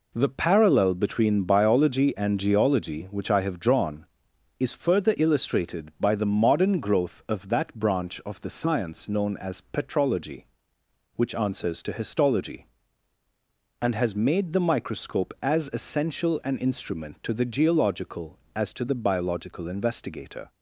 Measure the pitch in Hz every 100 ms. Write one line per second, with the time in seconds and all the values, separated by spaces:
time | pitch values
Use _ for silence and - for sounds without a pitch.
0 | _ 117 131 - 165 202 214 127 95 90
1 | 101 - 110 104 90 98 107 123 151 131
2 | 139 - 104 101 101 101 127 131 82 78
3 | 95 101 - 101 95 87 117 131 85 76
4 | - _ _ _ _ _ 127 - - 190
5 | 196 196 160 147 - 110 85 85 78 _
6 | 104 104 104 104 117 151 190 185 101 98
7 | 90 - - 104 95 120 160 113 107 92
8 | 90 - - 101 98 - 160 147 85 80
9 | - 104 104 101 95 92 _ - 135 151
10 | 139 95 78 65 _ _ _ _ _ _
11 | _ - 120 101 104 95 90 82 - 98
12 | 110 - 143 110 87 65 _ _ _ _
13 | _ _ _ _ _ _ _ _ 123 107
14 | 120 104 117 180 180 180 170 131 - 107
15 | - 101 92 - 131 160 143 123 - 151
16 | 160 - 165 156 139 135 127 127 - 82
17 | 78 - - 113 123 127 156 170 110 90
18 | 92 - 80 - _ 107 107 - 123 127
19 | 107 92 90 87 90 - 85 98 117 -
20 | - 76 67 - 52 _